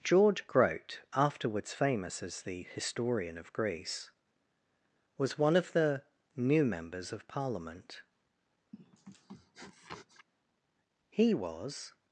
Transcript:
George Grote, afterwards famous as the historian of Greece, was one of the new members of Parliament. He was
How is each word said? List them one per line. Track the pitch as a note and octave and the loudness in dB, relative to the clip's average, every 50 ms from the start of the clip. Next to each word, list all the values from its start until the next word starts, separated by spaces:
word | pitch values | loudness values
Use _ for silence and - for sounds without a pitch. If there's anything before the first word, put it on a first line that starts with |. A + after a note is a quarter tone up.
| _ | _
George | - E3+ F#3 G#3 G#3+ F#3+ - - | 6 6 6 6 6 4 2 -6
Grote, | - - C3+ A2+ F2 D#2+ - - - - - - _ - | 2 6 6 6 6 2 -4 -10 -14 -16 -16 -16 _ 2
afterwards | C3+ C#3+ D3 - - - B2 G#2 G#2 - - - | 2 2 2 2 -2 -4 -2 -2 -4 -6 -6 -2
famous | - C#3+ C#3 C3 G#2 F#2 E2 - - G2+ | 0 0 0 2 0 -2 -6 -8 -8 -10
as | F2 - - | -10 -10 -10
the | - G2+ F#2 F2+ F2+ - - | -10 -10 -10 -10 -10 -10 -10
historian | A2 - - - - A#2 A#2+ B2 G#2+ F2 E2+ E2 | -8 -8 -6 -4 -2 -2 0 0 -2 -2 -4 -8
of | E2+ E2 - - | -12 -14 -10 -4
Greece, | - A2+ G#2 F2 D#2+ - - - - - - _ _ _ _ _ _ _ _ _ _ _ _ _ _ _ _ _ _ _ _ _ | -2 -2 -2 -2 -4 -8 -10 -10 -10 -12 -16 _ _ _ _ _ _ _ _ _ _ _ _ _ _ _ _ _ _ _ _ _
was | - C#3 B2 - | -2 -2 -2 0
one | - D3 D3+ E3 | 2 4 6 6
of | F#3 F3 - - | 4 2 2 2
the | E3+ D#3+ D3+ C#3 C3+ - _ _ _ _ _ _ | 2 2 2 0 -2 -6 _ _ _ _ _ _
new | B2+ B2 C3 D3 D#3+ D3 | -2 2 4 4 4 4
members | A#2+ F#2+ E2 E2 E2+ F2 F2+ F2+ - A2+ | 2 0 -2 -6 -8 -10 -10 -8 -8 -10
of | G#2+ - | -10 -12
Parliament. | - - C#3+ C#3 C3+ A2+ F2 E2 D#2+ E2 F2 - - - - - _ _ _ _ _ _ _ _ _ _ _ _ _ - - - _ _ _ _ - - _ _ _ - - _ _ _ - - - _ _ - - C2 - - _ _ - - _ _ _ _ _ _ _ _ _ _ _ _ _ _ _ _ _ | -8 -6 -4 -4 -2 -4 -4 -6 -8 -12 -14 -16 -18 -20 -20 -20 _ _ _ _ _ _ _ _ _ _ _ _ _ -20 -20 -20 _ _ _ _ -20 -20 _ _ _ -20 -20 _ _ _ -20 -20 -20 _ _ -18 -18 -18 -18 -18 _ _ -20 -20 _ _ _ _ _ _ _ _ _ _ _ _ _ _ _ _ _
He | - - A3+ A#3+ | 2 4 4 4
was | G#3 C3 F#2 E2+ D#2+ D#2+ G2 C#3 - - - - _ _ _ _ | 4 2 -2 -4 -6 -8 -10 -10 -10 -10 -14 -16 _ _ _ _